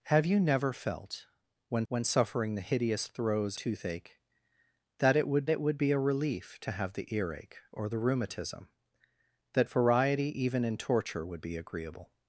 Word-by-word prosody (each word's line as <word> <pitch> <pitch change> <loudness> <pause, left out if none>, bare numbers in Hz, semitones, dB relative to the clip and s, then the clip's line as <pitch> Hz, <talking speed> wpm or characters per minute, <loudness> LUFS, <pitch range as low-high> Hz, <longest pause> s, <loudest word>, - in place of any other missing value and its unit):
Have 155 0 +5
you 200 +4 +4
never 140 -5 +3
felt, - - -7 0.4
when 115 -1 0
when 120 -1 -1
suffering 115 -2 +3
the 100 -3 -6
hideous 120 -4 +1
throes 105 -4 -1
toothache, 90 -6 -6 0.8
that 130 +2 +6
it 150 - +3
would 145 0 +1
it 160 - +2
would 150 -1 0
be 145 -1 +2
a 140 - +3
relief 140 0 -1
to - - -5
have 95 0 -4
the 110 - -8
earache 90 -8 -4 0.2
or 105 -1 -5
the 115 +1 -3
rheumatism; 125 -2 -2 0.9
that - - +4
variety 130 +4 +4
even 125 -1 +1
in 115 -2 -1
torture 105 - -1
would 85 -3 -10
be 85 +1 -7
agreeable? 80 -1 -10
120 Hz, 165 wpm, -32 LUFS, 105-140 Hz, 0.9 s, that